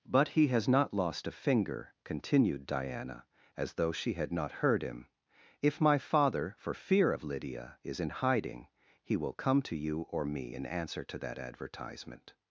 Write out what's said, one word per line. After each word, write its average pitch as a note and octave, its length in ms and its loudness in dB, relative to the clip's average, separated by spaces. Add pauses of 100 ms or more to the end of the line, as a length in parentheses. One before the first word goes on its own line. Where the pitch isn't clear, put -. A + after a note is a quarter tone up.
"But B2+ 240 4
he D#3 180 6
has B2 200 4
not C3 280 4
lost F2+ 320 0
a F2+ 40 -4
finger," F2+ 600 0 (100)
continued D#2 640 2
Diana, C2+ 600 -4 (300)
as C#2+ 180 -4
though E2 180 2
she G#2+ 220 -2
had D#2 180 -2
not D#2 320 -2
heard B2 180 2
him. A#1+ 260 -8 (540)
"If D3 180 2
my D3+ 200 6
father, G#2 580 0
for - 160 -6
fear E3 400 2
of D#2 120 -2
Lydia, C2+ 600 -6
is C#2+ 160 -6
in E2 100 0
hiding, D2 600 -2 (340)
he A2 140 0
will D2 160 -2
come C3+ 300 2
to - 120 -6
you D2+ 280 -2
or D#2+ 200 -4
me C#2 320 -4
in C2 140 -6
answer D#2+ 380 -6
to - 140 -10
that C2 200 -8
advertisement." B1 960 -12 (160)